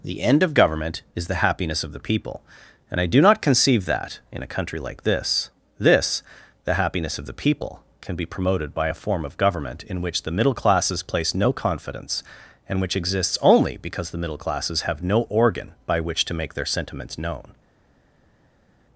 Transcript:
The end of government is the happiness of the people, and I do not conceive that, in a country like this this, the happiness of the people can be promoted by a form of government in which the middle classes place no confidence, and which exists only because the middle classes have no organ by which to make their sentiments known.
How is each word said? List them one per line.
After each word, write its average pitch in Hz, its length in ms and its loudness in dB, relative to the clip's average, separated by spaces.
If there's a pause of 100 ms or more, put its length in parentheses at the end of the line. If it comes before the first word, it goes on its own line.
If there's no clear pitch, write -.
The 98 180 -6
end 131 200 4
of 165 140 0
government 80 480 4 (120)
is 85 120 -4
the 90 160 0
happiness 87 400 0
of 78 80 -8
the 85 80 -10
people, - 420 -4 (480)
and 87 100 -2
I 90 60 2
do 98 160 6
not 208 200 6
conceive 123 440 4
that, 57 340 -4 (120)
in - 100 -8
a 64 60 -8
country 85 320 -6
like - 240 -8
this - 480 0 (260)
this, 113 440 2 (440)
the 85 100 0
happiness 87 440 -2
of 71 80 -8
the 65 60 -10
people - 480 -2 (200)
can 92 160 -6
be 85 80 -4
promoted 90 500 -2
by 80 140 0
a 80 80 -2
form 87 300 -4
of 69 120 -8
government 82 520 -2
in 90 120 -4
which 87 220 -4
the 80 80 -6
middle 113 240 0
classes 92 480 2
place - 320 -2
no 104 160 2
confidence, - 720 -4 (460)
and 95 100 -2
which 95 180 -2
exists 95 440 -2
only 139 380 4
because - 320 -8
the 85 80 -6
middle 78 180 -4
classes 76 460 -4
have 78 200 -4
no 101 280 4
organ 107 420 2 (140)
by 85 120 2
which 82 280 -2
to 85 80 -4
make 80 180 -4
their 71 140 -4
sentiments 73 500 -6
known. 80 380 -6 (1400)